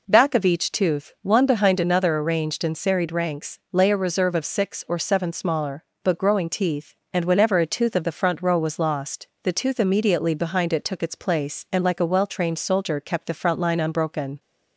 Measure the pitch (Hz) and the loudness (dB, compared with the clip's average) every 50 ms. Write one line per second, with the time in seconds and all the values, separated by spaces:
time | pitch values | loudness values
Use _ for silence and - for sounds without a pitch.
0 | _ - 196 220 269 285 - 214 180 185 175 - - - - - 202 170 151 147 | _ 6 6 6 6 6 2 2 2 2 2 2 -2 -6 -2 0 0 0 0 -2
1 | - - _ _ - 185 208 247 269 254 247 196 208 196 190 185 170 175 175 185 | -6 -10 _ _ -2 2 4 4 4 4 2 4 4 2 4 2 2 2 2 2
2 | 180 170 156 156 151 165 165 160 156 156 - - - 160 160 - - 196 190 180 | 2 2 0 0 0 0 0 0 -2 -4 -4 -2 -4 -4 -4 -2 -2 0 0 0
3 | 175 156 160 170 170 165 147 143 - - - _ _ _ - 185 185 202 208 190 | -2 -2 -2 -4 -4 -4 -6 -8 -10 -14 -16 _ _ _ 2 2 4 4 4 0
4 | 190 180 170 196 185 185 165 170 151 - - - 196 _ - - - - 175 165 | 0 -2 0 0 0 2 0 -2 -4 -4 -4 -4 -4 _ -6 -14 -6 -6 -4 -4
5 | - - 202 185 185 170 170 - - 180 160 156 151 143 135 151 _ _ _ _ | 0 0 0 0 0 -4 -6 -4 -4 -2 -2 -2 -4 -4 -8 -10 _ _ _ _
6 | _ 185 175 - 190 196 214 202 170 165 - - 202 170 151 147 - - _ _ | _ 0 0 2 0 0 2 2 -2 -4 -2 -2 -2 -2 -2 -4 -6 -12 _ _
7 | _ _ - 180 170 175 180 185 214 220 208 175 165 160 - - 240 233 - 180 | _ _ -4 -2 0 2 4 4 4 4 4 0 0 0 0 -2 -2 0 0 0
8 | 160 170 - - - 180 175 - 175 180 180 170 160 156 - - 165 156 151 139 | -2 -2 -4 0 -2 -2 -2 0 0 0 2 2 0 -2 -2 -2 -2 0 0 -2
9 | 139 - - - - _ _ _ _ 185 175 - - 262 262 - 202 190 190 208 | -6 -8 -12 -14 -16 _ _ _ _ -4 -4 0 -2 -2 0 0 2 2 2 2
10 | 214 214 180 147 160 165 160 151 170 160 175 185 175 170 165 151 - - 190 - | 2 2 2 2 2 0 0 0 -2 -2 0 -2 0 0 -2 -2 -2 -6 -6 -6
11 | 165 160 - _ - - 175 156 143 156 - - - _ - 185 180 180 175 - | -6 -8 -8 _ -2 -2 0 0 -2 -4 -8 -10 -8 _ -2 0 0 0 0 0
12 | 180 165 180 185 202 - - - 175 165 165 - - - 190 196 190 - 156 143 | 0 0 2 0 0 -2 -2 -2 -2 -2 -2 -4 -2 0 0 0 0 -2 -4 -4
13 | _ - 175 165 _ - 160 - - 175 165 143 175 170 170 170 160 156 160 165 | _ -4 -6 -4 _ -6 -8 -2 0 0 0 0 0 0 0 0 -2 -2 0 -2
14 | 160 156 - 156 143 135 139 143 _ _ _ _ _ _ _ | -2 -2 -2 -6 -6 -6 -8 -10 _ _ _ _ _ _ _